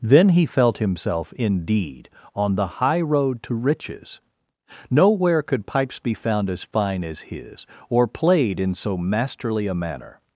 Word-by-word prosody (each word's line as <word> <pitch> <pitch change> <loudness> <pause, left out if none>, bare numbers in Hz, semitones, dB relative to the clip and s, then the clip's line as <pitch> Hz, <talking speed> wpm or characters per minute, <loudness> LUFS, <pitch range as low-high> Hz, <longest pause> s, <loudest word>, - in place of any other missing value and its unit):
Then 145 - +7
he 175 -1 +5
felt 120 -6 +2
himself 85 -5 -2
indeed 95 - -2 0.3
on 100 -1 0
the 100 0 0
high 130 - 0
road 140 -6 0
to - - -5
riches. 130 +7 -4 0.7
Nowhere 180 +2 +4
could 135 -7 -3
pipes 135 -1 -2
be 115 - -2
found 105 -3 -2
as 90 - -5
fine 100 -4 -2
as 80 -2 -10
his, - - -12 0.2
or 120 0 +3
played 145 - +2
in 95 -1 0
so 95 +1 -4
masterly 110 +3 -2
a 95 - -3
manner. 85 -2 -7
110 Hz, 155 wpm, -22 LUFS, 95-135 Hz, 0.7 s, Then